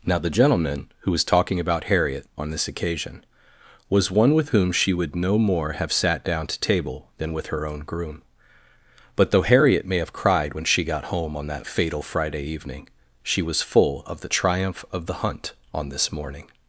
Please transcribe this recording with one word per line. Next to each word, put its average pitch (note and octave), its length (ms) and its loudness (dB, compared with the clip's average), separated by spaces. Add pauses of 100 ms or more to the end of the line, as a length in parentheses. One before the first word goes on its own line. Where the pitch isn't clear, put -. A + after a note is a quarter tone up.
Now F2+ 140 0
the D#2+ 140 -2
gentleman E2+ 560 2 (120)
who - 120 -2
was E2+ 120 0
talking F2+ 360 2
about E2 240 0
Harriet D2+ 420 0 (120)
on D2+ 140 -4
this - 180 -4
occasion - 560 -6 (640)
was G2 200 4
one A2 240 6
with D#3 160 2
whom F#2 220 4
she - 220 0
would E2+ 200 -2
no F#2 240 2
more E2+ 360 2
have E2+ 180 -4
sat E2+ 320 0
down E2 240 -2
to - 120 -8
table C#2+ 480 -2 (100)
than D#2+ 160 -4
with D#2 140 -4
her D#2 180 -4
own D2+ 160 -6
groom. D#2 400 -8 (960)
But G2 140 4
though F#2+ 100 6
Harriet B2 440 6
may F#2 120 -2
have E2 160 -4
cried D2+ 400 0
when D#2 100 -6
she D#2+ 220 0
got D#2 200 -4
home D#2+ 300 -4
on D2 120 -6
that D2 200 -8
fatal D#2 340 -2
Friday D2+ 420 -4
evening, D2+ 440 -8 (340)
she - 200 -2
was E2 200 -2
full D2+ 440 2
of E2 160 -10
the - 80 -10
triumph F#2 640 0
of E2+ 120 -6
the F#2 140 -6
hunt - 320 -6 (220)
on D2 160 -4
this - 240 -4
morning. D2 360 -10 (180)